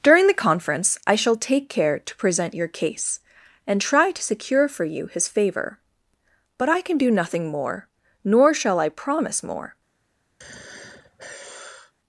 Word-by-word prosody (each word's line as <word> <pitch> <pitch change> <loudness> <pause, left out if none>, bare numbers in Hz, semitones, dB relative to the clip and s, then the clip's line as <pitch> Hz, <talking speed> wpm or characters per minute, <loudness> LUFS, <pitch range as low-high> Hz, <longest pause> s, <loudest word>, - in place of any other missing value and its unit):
During 330 +6 +8
the 400 - +6
conference 165 - +1
I 200 - +4
shall 225 +2 +2
take 270 +4 -1
care 150 -1 0
to - - -12
present 180 -4 -1
your 170 0 -3
case 165 - -4 0.5
and 200 -1 0
try 305 - +4
to 350 - -9
secure 265 +6 +1
for 185 -12 -5
you 155 - -7
his 170 0 -1
favor. 200 -4 -2 0.8
But 255 - -1
I 335 +3 +3
can 360 -3 -2
do 260 -4 +2
nothing 170 -4 -1
more, 145 -2 -6 0.4
nor 250 +10 +6
shall 215 - 0
I 155 -1 +1
promise 285 - -3
more." - - -10
215 Hz, 150 wpm, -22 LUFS, 170-285 Hz, 0.8 s, During